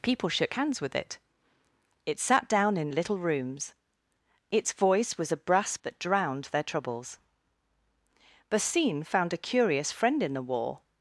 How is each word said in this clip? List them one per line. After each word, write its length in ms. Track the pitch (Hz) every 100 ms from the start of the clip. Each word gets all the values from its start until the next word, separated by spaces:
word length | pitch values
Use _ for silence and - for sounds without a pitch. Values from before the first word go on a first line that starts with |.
People 280 | - 247 180
shook 260 | - 156
hands 280 | - 294 254
with 140 | 139
it. 240 | - - - _ _ _ _ _ _ _ _ -
It 120 | 151
sat 300 | - 254 -
down 280 | 208 208 190
in 120 | 151
little 260 | 147 175 202
rooms. 560 | 175 147 127 139 - _ _ _ _ _ _ _ _
It's 220 | 214 -
voice 440 | - 190 190 233 -
was 140 | 160
a 60 | 156
brass 400 | - 185 208 -
that 160 | - -
drowned 460 | 175 196 165 135 143
their 180 | 147
troubles. 540 | - 160 127 120 123 - _ _ _ _ _ _ _ _ _ _ - _ _
Basine 540 | 214 - 349 294 147 156
found 260 | 196 175
a 60 | 170
curious 540 | - 247 226 139 151
friend 300 | - 233 294
in 120 | 165
the 80 | 135
war. 400 | 127 123 120 135 _ _